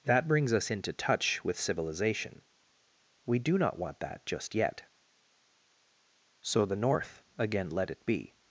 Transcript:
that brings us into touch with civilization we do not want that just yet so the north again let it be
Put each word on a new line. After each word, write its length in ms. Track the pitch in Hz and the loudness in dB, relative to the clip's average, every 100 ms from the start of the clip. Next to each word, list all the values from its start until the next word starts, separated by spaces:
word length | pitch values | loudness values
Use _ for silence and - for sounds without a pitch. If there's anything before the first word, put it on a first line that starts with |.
that 220 | - 127 160 | 4 2 4
brings 260 | 151 135 | 2 4
us 180 | 110 - | 2 2
into 220 | 107 90 | -4 -4
touch 500 | - - 117 - - | -4 0 2 2 0
with 160 | 90 - | -2 -2
civilization 800 | - 85 80 78 107 107 - - _ _ _ _ _ _ _ _ | -2 -2 -2 0 0 -2 -6 -14 _ _ _ _ _ _ _ _
we 140 | - 123 | 0 0
do 180 | 131 190 | 2 2
not 200 | 139 - | 2 0
want 220 | 71 - | -8 -6
that 260 | - - | -8 -8
just 300 | - - - | -6 -6 -4
yet 280 | 107 87 - - _ _ _ _ _ _ _ _ _ _ _ _ _ _ _ | 0 0 -2 -20 _ _ _ _ _ _ _ _ _ _ _ _ _ _ _
so 240 | - 110 | -2 2
the 100 | 101 | 2
north 460 | 98 120 143 - - _ - | 2 2 0 -2 -16 _ -4
again 320 | 110 104 90 | -2 0 -2
let 220 | 87 92 | -2 -2
it 140 | - | -4
be 280 | - 101 50 _ _ | -2 -2 -4 _ _